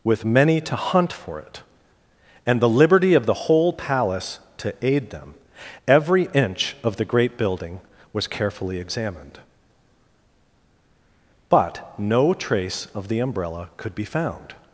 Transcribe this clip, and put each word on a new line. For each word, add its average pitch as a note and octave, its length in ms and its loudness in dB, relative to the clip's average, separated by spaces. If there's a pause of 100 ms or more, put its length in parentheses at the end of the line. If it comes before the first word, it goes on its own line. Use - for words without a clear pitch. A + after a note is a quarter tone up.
With A2 220 0
many C#3+ 360 4
to D#3 140 -6
hunt F3 380 0
for - 260 -12
it - 220 -18 (840)
and B2 140 2
the A#2 100 4
liberty E3+ 440 6
of C3 120 4
the G#2+ 80 2
whole D#3+ 420 2
palace A2+ 680 -4 (180)
to G#2 160 -4 (120)
aid C3+ 240 0
them, D2 260 -16 (520)
every D#3 460 4
inch G#2+ 500 0
of A2 120 -2
the G#2+ 100 -2
great A#2+ 320 2
building F2 420 -2 (340)
was G#2 140 -4
carefully F#2+ 520 -4
examined. F2 600 -8 (2000)
But G2 480 0
no A#2+ 360 2
trace F#2+ 600 -4
of G2 140 -10
the A2+ 120 -2
umbrella E2+ 560 -6
could G2 200 -10
be G#2 100 -6
found. C3+ 480 -6 (200)